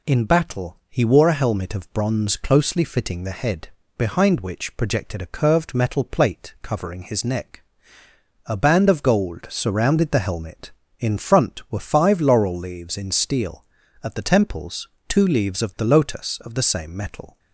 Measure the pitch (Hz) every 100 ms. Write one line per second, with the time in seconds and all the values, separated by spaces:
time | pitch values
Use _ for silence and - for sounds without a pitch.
0 | - 127 107 175 165 - 87 - _ -
1 | 113 139 160 147 131 104 92 101 - -
2 | 104 110 104 - - 143 - 175 - -
3 | - 87 92 90 123 85 - - _ -
4 | 113 - 202 160 92 87 - - 107 110
5 | - 98 90 - 151 165 160 123 123 -
6 | 127 - 123 - - _ - 107 87 92
7 | 90 107 120 127 - - _ _ _ -
8 | _ _ _ _ - 101 143 175 196 165
9 | 135 110 92 82 - - 113 101 120 156
10 | 160 131 95 85 82 - - - _ _
11 | 113 104 - 190 113 - - 104 - 151
12 | 180 196 143 120 101 87 90 90 87 -
13 | 98 - - 135 92 78 _ _ _ _
14 | 127 - - 196 208 80 78 - - _
15 | _ 196 196 135 98 95 107 - 110 151
16 | 147 - - - - 113 - 87 80 90
17 | 104 - - _ _